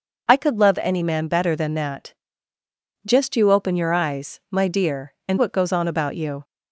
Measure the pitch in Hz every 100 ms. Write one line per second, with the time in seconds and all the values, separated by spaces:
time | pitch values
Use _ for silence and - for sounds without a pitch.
0 | _ _ - 277 302 214 202 185 - 180
1 | 170 160 156 170 180 160 156 156 147 139
2 | - _ _ _ _ _ _ _ _ _
3 | 202 254 269 240 202 202 196 180 165 175
4 | 156 139 139 - _ 190 190 196 175 139
5 | 139 _ - 190 233 - 180 180 170 160
6 | 147 - 156 143 - _ _